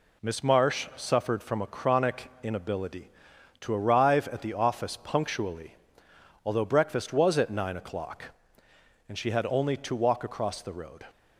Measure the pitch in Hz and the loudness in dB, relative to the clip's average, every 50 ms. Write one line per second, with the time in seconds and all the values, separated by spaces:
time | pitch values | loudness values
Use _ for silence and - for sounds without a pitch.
0 | _ _ _ _ - 113 113 - - 135 135 127 131 143 - - - - - - | _ _ _ _ -4 -4 -4 0 2 4 6 6 6 4 2 -2 -8 -10 -12 -12
1 | - - 127 123 - - 117 107 - - 120 107 98 - - - - 131 127 127 | -2 2 2 2 2 0 -2 -2 -2 -4 -4 -4 -4 -6 -8 -2 2 2 4 4
2 | 127 123 120 - - - - - - 113 110 101 87 98 104 95 95 90 - 90 | 2 0 -2 -4 -16 -18 -16 -10 -6 -4 -4 -4 -2 -4 -4 -4 -4 -6 -8 -12
3 | 90 - _ - - - - - - - _ _ - - 110 104 101 117 117 123 | -14 -16 _ -20 -20 -20 -20 -20 -20 -20 _ _ -4 -2 -2 0 4 4 6 6
4 | 131 139 143 147 143 - - - - 110 101 101 113 120 - - 101 92 - - | 6 6 4 2 0 -2 -10 -8 -8 -6 -2 2 0 0 0 -2 -8 -8 -8 -12
5 | - - - 147 151 - - - 107 95 85 82 80 78 - _ _ _ _ - | -8 -2 0 0 0 0 -4 -4 -4 -4 -6 -10 -14 -18 -20 _ _ _ _ -20
6 | _ _ - - - - _ _ _ 107 104 113 107 95 135 147 156 156 - 123 | _ _ -20 -20 -20 -20 _ _ _ 0 2 2 2 4 4 4 4 4 0 -4
7 | - - - 135 160 185 165 151 117 - 104 104 98 92 90 87 - - - 87 | -4 0 2 4 4 4 4 2 2 2 0 -2 -2 -2 -4 -6 -8 -8 -8 -8
8 | 80 - - - - - - _ _ _ _ _ _ _ _ _ _ _ _ _ | -8 -8 -12 -14 -16 -18 -18 _ _ _ _ _ _ _ _ _ _ _ _ _
9 | _ - 101 - - 120 107 117 107 101 127 131 143 143 139 135 - - 131 113 | _ -12 -12 -4 -4 0 0 0 0 2 0 0 2 0 -2 -4 -4 -6 -2 2
10 | 113 123 120 - - 110 - - 117 104 101 - - 101 85 87 82 76 - 82 | 2 2 2 2 -2 -10 -4 -4 -4 -4 -4 -6 -10 -10 -10 -10 -12 -12 -14 -18
11 | - - _ _ _ _ _ | -20 -20 _ _ _ _ _